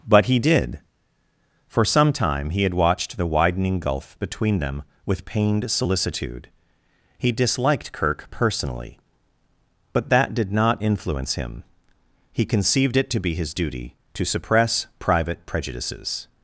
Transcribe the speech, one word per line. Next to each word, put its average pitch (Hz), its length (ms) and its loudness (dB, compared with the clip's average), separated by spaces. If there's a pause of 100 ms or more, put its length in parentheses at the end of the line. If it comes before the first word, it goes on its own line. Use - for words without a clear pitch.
But 104 180 8
he 127 140 2
did. 110 400 0 (880)
For 110 180 2
some 151 260 4
time 73 380 -2
he 98 140 0
had 92 100 2
watched 87 440 0
the 90 80 -2
widening 90 540 2
gulf 69 400 -4
between 104 400 -2
them 71 240 -4 (220)
with 90 200 -2
pained 104 460 0
solicitude. 85 800 -4 (680)
He 123 140 0
disliked 127 600 0
Kirk - 400 -2
personally; 64 680 -4 (960)
but 120 160 -2
that 127 240 4
did 110 180 0
not 107 300 2
influence 92 540 0
him. 58 280 -6 (680)
He 117 120 0
conceived 120 520 2
it 135 140 0
to 120 80 0
be 87 160 -2
his 78 180 -4
duty 64 440 -4 (180)
to - 100 -2
suppress - 640 0 (120)
private 85 460 0
prejudices. - 800 -8 (160)